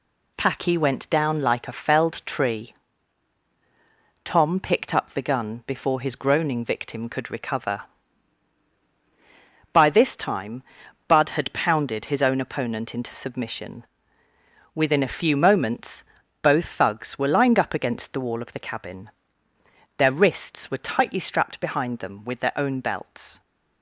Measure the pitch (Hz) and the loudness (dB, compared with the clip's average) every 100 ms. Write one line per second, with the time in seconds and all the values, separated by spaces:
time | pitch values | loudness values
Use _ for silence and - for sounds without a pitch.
0 | _ _ _ - 196 - - 170 147 131 | _ _ _ -2 -2 0 -2 2 2 0
1 | - 151 156 156 135 123 - - - 151 | 0 0 2 0 0 0 -4 -6 2 4
2 | 165 - - - 131 110 117 _ _ _ | 4 -2 -10 -2 0 -2 -10 _ _ _
3 | _ _ _ _ _ _ _ _ _ _ | _ _ _ _ _ _ _ _ _ _
4 | _ _ - 180 151 185 - 170 - 156 | _ _ 0 2 4 0 0 -2 0 -2
5 | - - 131 131 107 117 - 131 135 131 | -2 -6 -2 -2 -2 -8 -8 -4 -2 -2
6 | 131 - 135 147 156 123 117 - - 113 | -4 -2 0 2 2 -2 -2 -4 -6 -10
7 | 117 - 117 117 - 135 - 101 - _ | -8 -8 -8 -10 -6 -6 -4 -6 -10 _
8 | _ _ _ _ _ _ _ _ _ _ | _ _ _ _ _ _ _ _ _ _
9 | _ _ _ _ _ _ _ 170 151 170 | _ _ _ _ _ _ _ 6 8 6
10 | 262 - - 101 104 123 _ - - _ | 4 0 -4 -6 -6 -12 _ -20 -20 _
11 | _ 156 156 - 135 - - 156 143 110 | _ 4 4 -2 -4 -4 0 0 0 -4
12 | - 139 135 131 131 - 120 113 113 120 | -4 0 2 0 -2 -4 -4 -4 -6 -6
13 | 120 - 135 127 117 - - 107 - _ | -8 -8 -8 -6 -8 -8 -10 -14 -18 _
14 | _ _ _ _ _ _ _ 156 156 147 | _ _ _ _ _ _ _ -4 2 2
15 | 135 - 165 143 170 202 113 120 - - | 0 0 0 6 6 6 2 -4 -6 -8
16 | _ _ _ _ 147 151 175 - 123 107 | _ _ _ _ 4 4 0 2 2 2
17 | - - 139 180 254 214 - 156 123 120 | -8 -2 2 4 6 4 2 -2 -2 -4
18 | - 139 127 117 120 - - 113 92 92 | -6 -6 -4 -6 -8 -10 -10 -10 -10 -14
19 | 101 _ _ _ _ _ _ _ _ - | -16 _ _ _ _ _ _ _ _ 2
20 | 135 139 190 - - - - 135 - - | 2 6 2 2 -8 -8 -8 -8 -4 -2
21 | - - - - - - 160 151 123 120 | 0 -2 -2 -2 -2 -4 -4 -2 -4 -6
22 | 95 101 107 123 123 - 143 131 120 98 | -8 -10 -8 -4 -2 -2 -2 -2 -4 -6
23 | - - - - _ _ _ _ | -8 -12 -12 -14 _ _ _ _